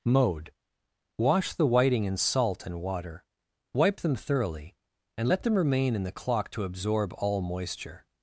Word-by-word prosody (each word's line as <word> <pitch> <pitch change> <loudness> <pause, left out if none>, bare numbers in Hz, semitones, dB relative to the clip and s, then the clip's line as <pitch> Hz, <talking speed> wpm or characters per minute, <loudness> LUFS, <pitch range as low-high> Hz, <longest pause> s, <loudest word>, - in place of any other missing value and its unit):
Mode. 120 -11 +2 0.7
Wash 155 +11 +3
the 155 - +3
whiting 125 -2 +4
in 95 -1 -3
salt 115 -3 +1
and 85 -1 -7
water, 90 -3 -6 0.5
wipe 195 +9 +3
them 155 -5 0
thoroughly, 95 - -3 0.4
and 115 +2 -1
let 185 +8 +2
them 230 -2 +2
remain 135 -8 +2
in 100 -4 -2
the 90 - -6
clock 115 -3 -2
to 105 - -4
absorb 100 +2 -2
all 100 -1 -1
moisture. 90 -1 -6
110 Hz, 160 wpm, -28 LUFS, 90-130 Hz, 0.7 s, whiting